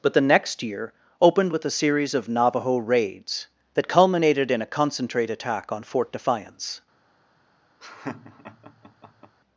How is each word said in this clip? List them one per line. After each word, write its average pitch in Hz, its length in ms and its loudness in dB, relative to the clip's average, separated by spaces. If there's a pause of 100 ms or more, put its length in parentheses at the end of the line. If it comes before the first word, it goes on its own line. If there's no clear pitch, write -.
But 139 120 0
the 147 80 4
next 143 420 0
year 107 300 -10 (280)
opened 175 320 4
with 156 140 -4
a 139 60 -2
series 147 440 0
of 113 140 -2
Navajo 120 480 2
raids 110 680 -2 (280)
that 139 140 -2
culminated 160 640 4
in 117 100 0
a 107 60 -6
concentrate 127 640 -2
attack 110 420 -6
on 110 100 -8
Fort 120 300 -4
Defiance. - 680 -6 (2750)